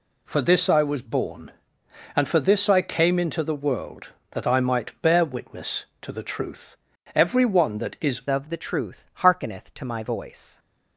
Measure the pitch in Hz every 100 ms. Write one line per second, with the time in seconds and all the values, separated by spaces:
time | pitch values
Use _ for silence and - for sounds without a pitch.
0 | _ _ _ 151 135 180 - 156 151 143
1 | 113 139 92 82 80 - _ _ _ -
2 | - - 143 160 135 202 - 190 180 -
3 | 175 180 170 165 151 147 143 110 78 76
4 | - _ _ - 123 127 127 123 - -
5 | 160 170 160 127 - 90 - - - _
6 | - 104 - - 80 - - _ _ _
7 | - - 175 254 247 185 135 107 110 -
8 | 151 120 - 139 147 165 - 165 104 -
9 | - - 185 175 120 95 - - 127 117
10 | 113 110 71 - - - _ _ _